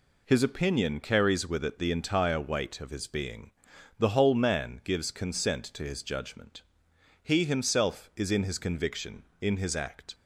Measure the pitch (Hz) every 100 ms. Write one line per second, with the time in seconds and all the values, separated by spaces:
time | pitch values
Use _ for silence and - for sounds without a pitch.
0 | _ _ - 127 135 - 180 156 85 73
1 | - 110 101 92 82 82 73 - 85 85
2 | 85 98 87 80 71 76 64 - 67 71
3 | - 76 65 57 - _ _ - - -
4 | 107 117 139 123 120 90 62 64 - 90
5 | 78 - 90 - 107 71 57 - 73 67
6 | - 67 - 50 50 - _ _ _ _
7 | _ _ - 156 160 135 127 127 101 -
8 | - - 95 104 95 87 95 85 80 -
9 | - - - _ 101 95 95 80 69 -
10 | - -